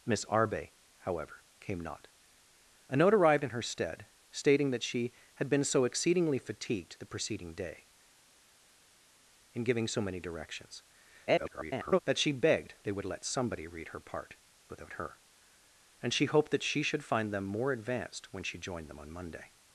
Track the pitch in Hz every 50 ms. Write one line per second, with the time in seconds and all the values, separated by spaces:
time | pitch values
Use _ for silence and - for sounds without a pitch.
0 | _ 120 107 98 - - - 110 113 110 104 80 73 - - _ _ _ _ _
1 | - 98 90 80 73 - - - _ _ _ _ - - 101 87 82 80 69 -
2 | - - _ _ _ _ _ _ _ _ _ _ _ _ _ _ _ - 127 135
3 | 165 196 220 208 175 156 151 143 147 123 113 120 110 - - - 104 82 82 -
4 | 104 - - _ _ _ - - - 151 139 143 143 139 127 117 - - - 123
5 | 120 120 - - - - _ - - 127 143 143 143 - - 147 127 120 - -
6 | - 165 175 185 170 156 139 120 - - 107 - - - 123 95 82 - - -
7 | 110 - - 104 - - 113 92 87 85 80 90 92 80 76 - - _ _ _
8 | _ _ _ _ _ _ _ _ _ _ _ _ _ _ _ _ _ _ _ _
9 | _ _ _ _ _ _ _ _ _ _ _ 120 117 117 123 117 113 110 - 123
10 | 104 98 92 90 82 90 82 80 76 - - - - - - - - - - -
11 | - - - - - - - - - - - - - 80 - - - - 190 180
12 | _ - 127 - - 156 143 123 113 160 135 85 76 - - - - 107 101 98
13 | 95 95 87 - - - - 139 123 110 92 - 80 82 85 80 78 - - 78
14 | - - - 80 71 - - _ _ _ _ _ _ - 87 - 78 - - -
15 | 87 - - _ _ _ _ _ _ _ _ _ _ _ _ _ _ _ _ _
16 | - 120 - - 151 131 - 151 147 - - 135 - - - 143 147 - - 151
17 | 143 - 127 113 110 107 101 98 98 98 101 107 123 143 135 117 107 117 127 117
18 | 87 - - - - - - 95 87 - - 90 - 98 90 82 80 73 69 73
19 | 73 76 80 87 90 85 76 - - - _ _ _ _